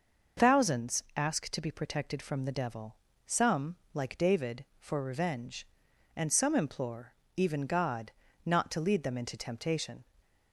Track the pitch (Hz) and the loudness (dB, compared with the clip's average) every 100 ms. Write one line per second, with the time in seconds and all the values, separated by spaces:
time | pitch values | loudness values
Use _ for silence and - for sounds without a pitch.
0 | _ _ _ - 240 277 220 123 120 - | _ _ _ 4 6 6 4 0 -2 -4
1 | - - 147 - - - 156 - 156 151 | -4 -2 -2 -2 -6 -6 -6 -6 -4 -4
2 | - 143 - 139 131 135 123 113 110 - | -4 -8 -4 -4 -2 -2 -4 -6 -12 -16
3 | _ _ - - 240 156 147 175 _ 151 | _ _ -6 2 4 4 0 -8 _ -4
4 | 131 - 175 190 123 120 - _ - 147 | -4 2 2 4 0 -8 -14 _ -4 -4
5 | 135 131 175 127 120 - - _ _ _ | -2 -2 -2 -2 -8 -12 -16 _ _ _
6 | _ - 156 - 269 302 147 - 123 117 | _ -4 2 4 4 2 0 -4 -6 -6
7 | 120 _ _ - 185 147 135 175 165 117 | -14 _ _ 0 2 2 0 0 0 -2
8 | 107 _ _ _ 170 170 - 170 165 202 | -6 _ _ _ 2 2 2 -2 2 2
9 | 139 123 120 113 - 117 160 160 - 120 | 0 -4 -6 -8 -8 -4 -2 -2 -4 -10
10 | - _ _ _ _ | -18 _ _ _ _